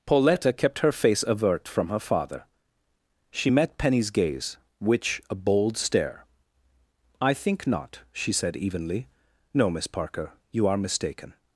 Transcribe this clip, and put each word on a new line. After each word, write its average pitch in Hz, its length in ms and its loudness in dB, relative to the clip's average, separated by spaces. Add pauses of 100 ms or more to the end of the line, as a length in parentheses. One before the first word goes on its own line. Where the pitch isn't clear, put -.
Pauletta 143 480 4
kept - 260 -2
her 151 120 4
face 110 320 2
avert 104 440 0
from 87 220 -2
her 104 100 -4
father. 71 460 -4 (840)
She - 200 -2
met 143 320 2
Penny's 123 320 2
gaze 80 460 -2 (220)
which 113 500 0
a - 60 -2
bold 101 420 2
stare. - 480 -2 (960)
"I 135 140 4
think 196 320 -2
not," 87 360 -2 (120)
she - 180 -6
said 87 260 -2
evenly. 90 520 -4 (440)
"No, 113 180 4
Miss 80 160 -4
Parker, 80 460 -8 (180)
you 110 160 2
are 98 100 4
mistaken." 82 560 -4 (220)